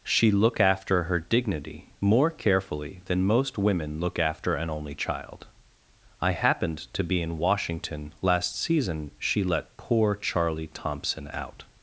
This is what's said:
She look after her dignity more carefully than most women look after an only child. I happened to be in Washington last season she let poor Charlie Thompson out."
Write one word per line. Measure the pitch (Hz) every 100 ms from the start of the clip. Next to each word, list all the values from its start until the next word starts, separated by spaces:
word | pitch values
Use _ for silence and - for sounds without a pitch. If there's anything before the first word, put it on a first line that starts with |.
She | - - 113
look | 101 110 -
after | 98 95 - 92
her | 82 87
dignity | 80 117 120 80 76 76 - -
more | 101 113 156
carefully | - 107 95 - 76 76 90
than | - 90
most | 95 117 135 -
women | 101 92 76 78
look | 85 -
after | 80 80 90
an | 76 82
only | 78 76
child. | 71 - 69 - - - _ _ _ _ _ - _
I | 90
happened | 90 127 - 85 78 -
to | -
be | 87 90
in | 82 80
Washington | 87 101 - 82 - 76 76 -
last | 92 90 - -
season | - 165 107 78 73 -
she | - 107
let | 92 80 - -
poor | - 117 107
Charlie | 101 - 87 85 80 80
Thompson | - 82 76 - - 73
out." | 73 67 - - _